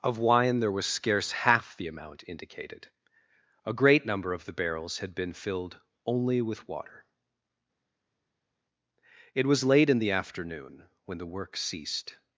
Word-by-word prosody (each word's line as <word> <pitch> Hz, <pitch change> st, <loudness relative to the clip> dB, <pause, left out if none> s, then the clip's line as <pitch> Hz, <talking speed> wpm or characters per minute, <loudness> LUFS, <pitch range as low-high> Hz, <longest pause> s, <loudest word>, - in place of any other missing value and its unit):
Of 125 Hz, -2 st, -1 dB
wine 120 Hz, +2 st, +4 dB
there 110 Hz, -3 st, +1 dB
was 100 Hz, -1 st, -2 dB
scarce -, -, 0 dB
half -, -, +3 dB
the -, -, -7 dB
amount 75 Hz, -2 st, -14 dB
indicated. -, -, -13 dB, 0.8 s
A 110 Hz, -, -4 dB
great 140 Hz, +4 st, +6 dB
number 95 Hz, -4 st, -3 dB
of 85 Hz, -2 st, -9 dB
the -, -, -12 dB
barrels 80 Hz, 0 st, -4 dB
had 95 Hz, -2 st, -9 dB
been 90 Hz, 0 st, -6 dB
filled 90 Hz, -1 st, -7 dB, 0.3 s
only 125 Hz, +1 st, +1 dB
with 110 Hz, -2 st, -6 dB
water. -, -, -12 dB, 2.3 s
It 130 Hz, -, +1 dB
was 140 Hz, -1 st, +3 dB
late 140 Hz, +3 st, +6 dB
in 130 Hz, -4 st, +5 dB
the 110 Hz, -2 st, 0 dB
afternoon 90 Hz, -3 st, -6 dB, 0.2 s
when 95 Hz, -, -9 dB
the 90 Hz, -, -10 dB
work 95 Hz, +2 st, -10 dB
ceased. -, -, -5 dB
100 Hz, 150 wpm, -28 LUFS, 90-125 Hz, 2.3 s, great